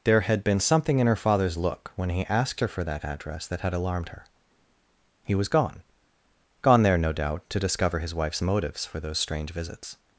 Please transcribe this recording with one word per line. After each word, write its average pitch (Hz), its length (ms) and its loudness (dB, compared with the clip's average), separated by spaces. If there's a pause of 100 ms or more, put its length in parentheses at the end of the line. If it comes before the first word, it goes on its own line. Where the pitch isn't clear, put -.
There 110 180 6
had 110 220 0
been 101 160 2
something 156 380 2
in 123 80 4
her 117 100 4
father's 98 420 0
look 85 380 -4
when 92 140 -2
he 90 160 -2
asked 117 340 -2
her 117 80 0
for - 160 -6
that 76 220 -6
address 76 400 -8
that 87 160 -6
had 92 120 -2
alarmed 90 360 -4
her. - 160 -18 (1000)
He 101 120 0
was 98 120 0
gone; 135 360 0 (800)
gone 123 180 8
there, 95 160 6
no 80 160 2
doubt, 76 380 -4
to 104 80 -2
discover 90 400 0
his 82 160 -6
wife's 78 260 -4
motives 87 460 -2
for - 120 -10
those 78 200 -6
strange 76 320 -4
visits. 82 480 -10 (200)